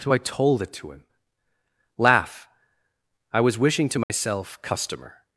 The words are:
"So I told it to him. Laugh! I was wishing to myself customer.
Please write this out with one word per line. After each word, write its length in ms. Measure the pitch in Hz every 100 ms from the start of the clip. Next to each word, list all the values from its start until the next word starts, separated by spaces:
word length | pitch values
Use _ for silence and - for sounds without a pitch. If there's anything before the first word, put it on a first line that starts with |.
"So 120 | 139
I 60 | 131
told 440 | - - 139 123
it 100 | 92
to 180 | - 76
him. 120 | 71 _ _ _ _ _ _ _ _ _ -
Laugh! 500 | 120 120 95 - - _ _ _ _ _ _ _ _
I 80 | 113
was 160 | 120 113
wishing 320 | 143 156 143
to 100 | 131
myself 640 | 113 - 110 101 95 -
customer. 640 | - - - 67 62 - _